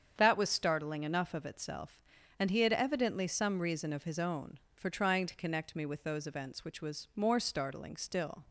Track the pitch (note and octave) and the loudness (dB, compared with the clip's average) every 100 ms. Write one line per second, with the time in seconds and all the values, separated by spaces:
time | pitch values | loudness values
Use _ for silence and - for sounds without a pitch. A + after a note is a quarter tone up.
0 | _ - G#3+ G3+ G3+ - F3 D#3 D3+ D3+ | _ 6 6 6 2 2 2 2 0 -4
1 | D3+ F3 F3 D#3+ D#3 - - - D#3+ - | 0 0 0 -4 -6 -10 -8 -6 -8 -14
2 | _ - - _ G3 G#3+ A3+ - C4+ C#4+ | _ -20 -20 _ 2 4 6 4 2 2
3 | A#3 G3 F#3 - G#3 F#3+ E3+ D#3+ D#3 D3 | 2 0 -2 0 0 2 0 0 -2 -4
4 | E3+ D#3+ F3 D#3+ - - _ _ F#3 - | -4 -2 -2 -2 -6 -14 _ _ -6 0
5 | G3 F#3 F3+ - E3+ D#3+ - E3 D3 D3 | 2 2 0 -4 -2 -2 -4 -6 -4 -4
6 | D#3 D3+ D3 C#3+ C3+ - E3 - D#3 D3+ | -4 -4 -4 -8 -8 -10 -12 -8 -8 -8
7 | - - G#3+ A#3+ - - C#3 C3+ - - | -10 0 2 2 0 -4 -4 -6 -10 -10
8 | - F#3 D#3 - - | -4 -2 -2 -8 -14